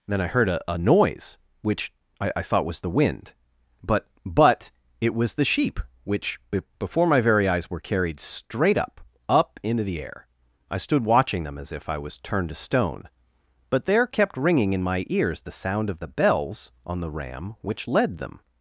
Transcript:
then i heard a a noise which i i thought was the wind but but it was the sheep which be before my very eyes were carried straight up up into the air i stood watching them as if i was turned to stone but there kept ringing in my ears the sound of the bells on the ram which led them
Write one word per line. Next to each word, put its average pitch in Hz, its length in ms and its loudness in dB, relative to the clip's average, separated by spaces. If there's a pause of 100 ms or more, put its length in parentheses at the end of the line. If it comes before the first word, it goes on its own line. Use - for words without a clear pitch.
then 101 140 0
i 87 60 0
heard 113 220 2
a 87 180 0
a 87 100 -2
noise 113 600 2 (240)
which - 320 -4 (260)
i 98 160 -2
i 90 60 -2
thought 95 240 0
was 85 160 -6
the 90 80 -4
wind 92 440 0 (500)
but 104 240 0 (180)
but 123 460 4 (280)
it 113 160 0
was 117 200 0
the 147 100 2
sheep - 340 0 (240)
which - 360 -4 (100)
be 98 120 0 (180)
before 165 280 0
my 143 140 4
very 107 280 4
eyes 90 200 -2
were 87 120 -6
carried 87 380 -2
straight - 580 -2
up - 240 -6 (280)
up 147 340 2
into 113 200 0
the 90 180 -4
air - 260 -14 (440)
i 95 60 -4
stood 127 280 0
watching 110 380 2
them 73 160 -8
as 71 140 -10
if 78 180 -8
i 78 80 -2
was 73 200 -8
turned 92 320 -2
to 78 60 -8
stone 85 520 -2 (600)
but 131 160 0
there 226 220 2
kept - 280 0
ringing 131 380 2
in 92 100 0
my 92 260 -2
ears 107 320 0
the 85 100 -12
sound 101 380 -2
of 87 100 -6
the 80 100 -10
bells 92 640 -2 (120)
on 90 140 -4
the 85 120 -4
ram 73 500 -8
which - 260 -6
led 139 300 0
them - 240 -12 (200)